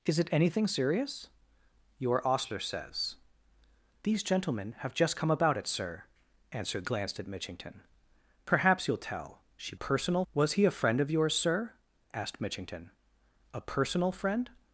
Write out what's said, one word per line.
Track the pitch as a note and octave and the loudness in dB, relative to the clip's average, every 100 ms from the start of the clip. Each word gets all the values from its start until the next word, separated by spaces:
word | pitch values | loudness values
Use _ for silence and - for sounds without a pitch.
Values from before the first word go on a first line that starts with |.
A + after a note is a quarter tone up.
"Is | - D#3 | 2 2
it | D#3+ | 2
anything | D3+ F3 G#3+ | 4 4 4
serious? | G#3+ - C3 F#3 C#4 - - _ _ _ _ _ _ _ | 0 2 2 2 -2 -8 -16 _ _ _ _ _ _ _
Your | B2 B2 C3 | 2 2 4
ostler | C3 - G2 | 2 0 -6
says" | - F#2 - - - - - _ _ _ _ _ _ _ | -4 -6 -8 -6 -6 -8 -20 _ _ _ _ _ _ _
"These | G3+ G#3+ | -2 0
gentlemen | - F#3 F#3 A2+ G2+ - | 2 2 2 -2 -4 -6
have | C3 | -6
just | - E3 | 2 2
come | - D#3+ | 2 2
about | D#3 D#3+ A#2+ | 4 4 2
it, | - | -2
sir," | - F#2 E2+ - _ _ _ _ | -4 -4 -8 -16 _ _ _ _
answered | A#2+ F#2+ G2+ | -6 -4 -4
glanced | F2+ A2 G2 - | -2 -2 -2 -6
at | G2+ | -8
Mitchington. | F#2+ - F2+ - - - _ _ _ _ _ | -8 -10 -10 -14 -16 -20 _ _ _ _ _
"Perhaps | - E3 F#3 F#3 - | 0 2 4 2 0
you'll | A2+ | -2
tell" | - F#2+ D2 - _ _ | -4 -8 -10 -16 _ _
she | - | -14
personal. | - - C3+ - F3 F#3 | -10 -2 0 2 0 0
"Was | C#3+ D3+ | 0 2
he | - | 4
a | G3 | 2
friend | - A#2 B2 | 4 2 2
of | C#3+ | 2
yours, | D#3+ D#3 - | 2 2 2
sir?" | E3+ F3 A3+ _ _ _ _ | 0 0 -2 _ _ _ _
asked | A#2 G2+ - | -8 -8 -6
Mitchington. | G#2 - F#2 E2 F2+ _ _ _ _ _ _ | -6 -6 -10 -10 -12 _ _ _ _ _ _
"A | A#2+ | -12
personal | - - C3 F3+ F3+ | -4 -2 0 2 0
friend?" | F3+ G3 A3 B3 - _ | 0 -2 -2 -4 -12 _